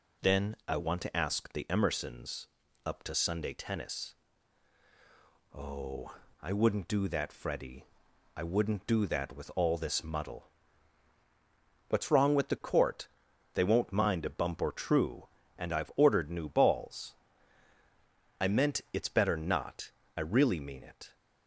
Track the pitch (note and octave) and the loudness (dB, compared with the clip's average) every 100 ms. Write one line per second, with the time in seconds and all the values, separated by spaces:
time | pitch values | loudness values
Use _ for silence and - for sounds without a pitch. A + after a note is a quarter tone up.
0 | _ _ - G2 G2+ A2 - - E2+ F2+ | _ _ 2 2 0 -6 -4 -2 0 -2
1 | - - D2+ - - D#2 - G2 G2+ - | -2 -2 -2 -4 -6 -10 -2 2 2 0
2 | C2+ A#1+ B1 - - _ _ _ D#2+ - | -8 -10 -12 -12 -14 _ _ _ -10 -8
3 | - D#2 - E2+ D2 C#2 - F#2+ - - | -6 -4 -2 -2 -6 -8 -8 -8 -6 -10
4 | - _ _ _ _ _ _ _ _ _ | -10 _ _ _ _ _ _ _ _ _
5 | - _ _ _ _ C#2 C#2+ C#2 C2+ C2+ | -20 _ _ _ _ -12 -8 -6 -6 -8
6 | - - - _ D#2 G2+ A2+ G#2 F2+ G#2 | -10 -16 -20 _ -4 2 4 2 -2 -2
7 | G2 D#2+ D2+ - D2+ D2 C2 B1+ - _ | 0 -2 -4 -6 -6 -6 -8 -14 -18 _
8 | _ _ _ - E2 F#2+ G#2 G#2 - A2+ | _ _ _ -8 -2 0 0 -2 0 0
9 | F#2+ D2+ C#2 C#2+ - - E2+ E2 D#2 - | 2 -2 -4 -10 -6 0 2 2 -2 -4
10 | D#2+ D#2 D2+ A#1 - _ _ _ _ _ | -4 -4 -4 -10 -16 _ _ _ _ _
11 | _ _ _ _ _ _ _ _ _ G#2 | _ _ _ _ _ _ _ _ _ -2
12 | - C#3+ C#3 C#3+ C3 C3+ - E3+ F2 - | 4 4 6 2 2 -4 2 4 4 0
13 | - _ _ _ _ - F#2 A#2 - G2+ | -16 _ _ _ _ 0 4 4 4 0
14 | G#2+ F2+ D#2 - F2 E2 D#2 - - D3 | 2 0 -4 -2 -2 0 -4 -4 2 2
15 | D2+ A#1+ - _ _ - F2 D#2+ D#2 - | 2 -4 -18 _ _ -8 -2 -2 -2 4
16 | D3 G#2 D2+ E2+ D2+ - B2 B1+ - - | 6 6 0 -4 -2 4 4 4 -4 -12
17 | - - _ _ _ _ _ _ _ _ | -14 -18 _ _ _ _ _ _ _ _
18 | _ _ _ _ F#2+ G#2+ D3 - - F#2+ | _ _ _ _ 0 2 2 -2 -4 -6
19 | - - F#2+ E2 D#2+ F2 - - - _ | 0 2 2 0 2 0 -2 -12 -16 _
20 | _ - D#2+ G#2+ C#3 E2+ C#2 C2+ - - | _ -6 0 4 4 2 -4 -12 -14 -20
21 | - _ _ _ | -20 _ _ _